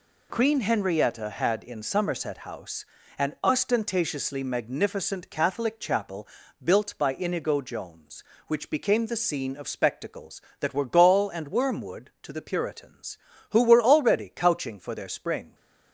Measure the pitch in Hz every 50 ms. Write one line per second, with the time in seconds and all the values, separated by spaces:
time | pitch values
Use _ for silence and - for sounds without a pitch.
0 | _ _ _ _ _ _ - - 254 285 302 277 208 190 233 214 190 185 170 156
1 | 139 120 - 117 107 107 101 - 139 120 113 107 - 113 120 110 107 - - 202
2 | 208 175 131 - - 117 95 - - 95 82 73 92 - - - - _ _ _
3 | _ - - - 139 143 - _ - 190 254 240 - - 240 226 208 - 190 180
4 | 165 - - 139 - - 143 135 135 131 123 123 110 110 127 147 190 202 - 196
5 | - - 196 185 165 _ - 156 156 185 - - 233 220 220 _ - - 139 110
6 | 101 - 95 101 104 - - - - - _ _ 127 143 185 208 208 - - _
7 | 147 135 135 143 180 175 175 170 147 156 147 143 131 - 120 110 95 87 80 82
8 | 78 _ - - _ _ - - _ _ 156 147 - _ 160 151 - 202 208 226
9 | 233 214 233 220 - - 151 139 135 131 135 143 143 - - _ - 147 - _
10 | - 107 - 82 76 - - - _ - _ _ - 143 - 143 139 120 - 170
11 | 175 180 190 202 208 196 - 170 151 143 170 233 269 277 226 139 107 95 90 107
12 | 127 - _ _ - - 139 156 151 - 190 175 135 104 92 - - - - _
13 | - - - _ _ _ - - _ _ - 226 247 226 233 240 208 240 294 311
14 | 254 240 180 139 107 92 _ - 175 180 165 - - 120 107 95 - 120 113 107
15 | 98 95 - - _ 170 160 120 90 80 _ _ _ _ _ _ _ _